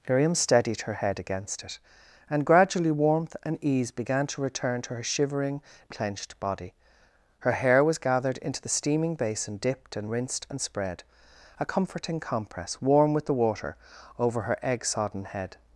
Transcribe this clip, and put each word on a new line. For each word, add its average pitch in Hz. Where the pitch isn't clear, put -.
Miriam 143
steadied 120
her 107
head 98
against 95
it -
and 147
gradually 170
warmth 151
and 156
ease 131
began 131
to -
return 127
to -
her 117
shivering, 143
clenched -
body. 95
Her 123
hair 131
was 156
gathered 127
into -
the -
steaming 156
basin 110
dipped -
and 107
rinsed 123
and 139
spread, 92
a 151
comforting 170
compress, 107
warm 147
with 151
the 143
water, 113
over 120
her 110
egg 127
sodden 98
head. 95